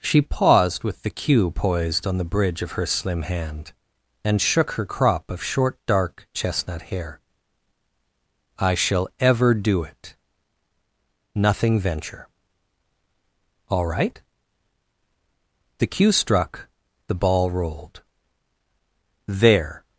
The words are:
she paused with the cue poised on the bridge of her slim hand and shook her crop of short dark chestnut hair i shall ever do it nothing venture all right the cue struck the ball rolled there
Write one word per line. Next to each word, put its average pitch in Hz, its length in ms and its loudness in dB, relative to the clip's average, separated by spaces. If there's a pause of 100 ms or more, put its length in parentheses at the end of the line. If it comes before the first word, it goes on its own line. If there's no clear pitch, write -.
she - 200 2
paused 117 600 2
with 104 200 -6
the 110 60 -2
cue 107 420 2
poised 85 540 -2
on 92 120 -2
the 90 80 -2
bridge 92 360 -2
of 85 120 -6
her 90 120 -2
slim 87 360 -4
hand 78 500 -6 (540)
and 104 160 2
shook - 300 0
her 107 140 -6
crop 101 440 0
of 87 140 -8
short 131 420 -2
dark 95 480 -2
chestnut - 500 -6
hair 82 380 -8 (1400)
i 92 160 2
shall 92 360 0 (100)
ever 123 340 4
do 101 300 0
it - 320 -18 (1200)
nothing 104 440 2
venture 85 480 -6 (1400)
all 90 160 0
right 127 340 -4 (1600)
the 120 80 0
cue 208 260 2
struck - 560 0 (400)
the 95 60 -2
ball 92 380 2
rolled 82 500 -6 (1300)
there 98 560 2 (160)